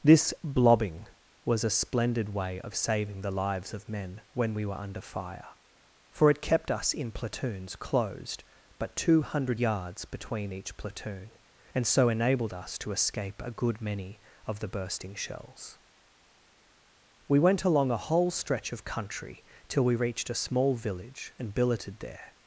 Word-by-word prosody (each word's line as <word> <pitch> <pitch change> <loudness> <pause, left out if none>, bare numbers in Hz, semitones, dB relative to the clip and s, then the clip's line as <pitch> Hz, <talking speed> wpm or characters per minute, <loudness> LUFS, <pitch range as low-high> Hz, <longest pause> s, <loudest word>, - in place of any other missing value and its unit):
This 160 +1 +9
"blobbing" 120 - +4 0.4
was 115 -1 +2
a 115 - +2
splendid 115 0 +2
way 95 -2 -4
of - - -11
saving 105 -3 0
the 100 - -3
lives 95 0 -2
of 105 -1 -10
men 100 -1 -7
when 115 -3 0
we 105 0 -2
were 100 -1 -4
under 100 -1 -8
fire, - - -9 0.6
for 150 -1 +7
it - - -2
kept 165 - +2
us - - +2
in 130 -7 -5
platoons 110 -4 -6
closed, - - -2 0.4
but - - -5
two 160 -1 +5
hundred 130 -6 -2
yards 105 -7 -1
between 105 -3 -6
each 95 +1 -8
platoon, 105 0 -9 0.4
and 125 - +1
so 120 +1 +6
enabled 115 -1 +1
us 90 - -7
to - - -5
escape 100 -1 +1
a 120 - -6
good 115 -1 -2
many 100 -1 -6 0.3
of 110 -1 -5
the 110 - -5
bursting 95 0 -5
shells. - - -9 1.5
We 140 0 +6
went 185 +3 +5
along 145 -7 +4
a 115 -3 -1
whole 175 +3 +4
stretch - - -2
of - - -8
country - - -7 0.2
till 135 - +2
we 125 -1 +4
reached 120 0 -1
a - - -2
small 130 +2 +2
village 110 +3 -7
and 115 -5 -6
billeted 115 -4 0
there. - - -13
110 Hz, 165 wpm, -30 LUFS, 100-125 Hz, 1.5 s, This